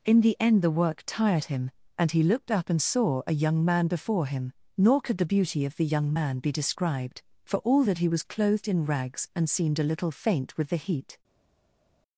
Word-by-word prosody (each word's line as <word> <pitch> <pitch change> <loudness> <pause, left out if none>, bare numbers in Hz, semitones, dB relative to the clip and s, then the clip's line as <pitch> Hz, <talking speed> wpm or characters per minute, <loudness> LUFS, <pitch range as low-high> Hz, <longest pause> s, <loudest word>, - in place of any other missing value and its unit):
In 225 +1 +7
the 225 -2 +4
end 225 -4 +4
the 170 - +3
work 165 0 0
tired 200 -9 +1
him, 130 -4 -4 0.3
and 170 -2 +1
he 160 0 +2
looked 220 +10 +1
up 190 -6 -1
and 165 -2 +2
saw 150 - +1
a 165 - 0
young 155 +1 +1
man 175 0 +2
before 175 +1 -1
him, 130 -2 -5 0.2
nor 220 +8 +5
could 240 -8 -4
the 180 - +2
beauty 170 -5 0
of 140 +2 -6
the 165 - 0
young 150 -1 0
man 150 -5 -1
be 145 +3 -2
described, 145 -3 -3 0.2
for 195 - -1
all 270 +5 +4
that 190 -7 0
he 175 - +2
was 165 -1 0
clothed 210 0 -1
in 175 -6 +1
rags 135 -4 -3
and 165 -3 0
seemed 155 -1 0
a - - +1
little 160 +2 -2
faint 150 - -3
with 155 -2 -1
the 175 - -1
heat. 160 -3 -5
165 Hz, 215 wpm, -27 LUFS, 150-200 Hz, 0.3 s, In